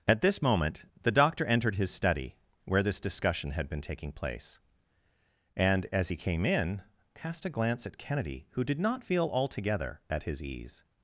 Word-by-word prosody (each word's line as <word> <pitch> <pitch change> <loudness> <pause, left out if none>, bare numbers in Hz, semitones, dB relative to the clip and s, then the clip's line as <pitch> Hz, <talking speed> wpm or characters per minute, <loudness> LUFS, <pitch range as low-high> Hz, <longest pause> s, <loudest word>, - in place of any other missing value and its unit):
At 110 0 +6
this 195 +2 +5
moment 85 - +2 0.2
the - - +4
doctor 145 +4 +5
entered 115 -3 +3
his 95 -2 +1
study, 75 -9 +1 0.3
where 95 +1 +3
this 100 -2 +1
discussion 70 - 0
had 80 0 -3
been 75 +1 -6
taking 75 0 -7
place; - - -7 1.0
and, 95 0 +3
as 95 -2 +1
he 90 - -2
came 85 -1 -1
in, 95 +4 +1 0.3
cast 165 +3 -6
a - - -1
glance 120 -2 -1
at - - -10
Kennedy, 125 - -5
who 125 - -1
did 145 +4 -1
not 240 +5 0
feel 175 -7 +1
altogether 105 -7 -2
at - - -2
his - - -5
ease. 60 -3 -10
100 Hz, 180 wpm, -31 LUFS, 85-140 Hz, 1.0 s, At